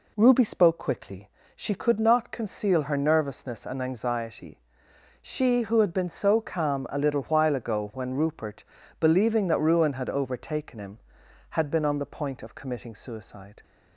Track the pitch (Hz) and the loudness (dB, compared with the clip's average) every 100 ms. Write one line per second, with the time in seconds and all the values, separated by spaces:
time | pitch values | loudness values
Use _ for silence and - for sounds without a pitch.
0 | _ - 226 254 220 - 170 165 - 123 | _ 4 6 6 2 4 4 4 -4 -4
1 | - 95 104 _ _ - - 196 - 208 | -6 -14 -14 _ _ -8 -4 -2 0 2
2 | 220 240 - - 214 - 208 175 135 143 | 4 2 0 -8 -4 -2 2 2 2 0
3 | 143 160 143 131 - 117 - 131 127 123 | 2 2 2 -6 -6 -8 -6 -4 -4 -4
4 | 123 120 113 - 80 - _ _ _ - | -2 -2 -4 -10 -12 -18 _ _ _ -20
5 | _ _ - - 254 247 220 226 202 185 | _ _ -10 0 2 2 2 2 2 0
6 | 180 - 202 220 220 185 151 139 135 143 | -4 0 2 2 0 -2 -2 -2 -4 0
7 | 147 143 - 156 156 139 117 107 104 127 | 0 0 0 2 2 0 -2 -2 -2 -6
8 | 127 131 160 - 107 - - - - _ | -4 -2 -2 -2 -8 -8 -20 -20 -20 _
9 | 160 170 220 220 190 165 156 170 156 131 | 4 4 4 2 0 2 4 4 2 0
10 | 127 135 131 127 - 156 147 110 98 107 | -4 -2 -4 -6 -4 -6 -6 -10 -10 -12
11 | _ _ - - _ - 151 160 151 147 | _ _ -20 -20 _ -4 0 0 0 -2
12 | 139 - 143 127 120 - 131 120 117 107 | -6 -6 -6 -6 -12 -10 -8 -6 -8 -10
13 | - 113 - 101 98 107 _ _ _ | -10 -8 -10 -12 -16 -20 _ _ _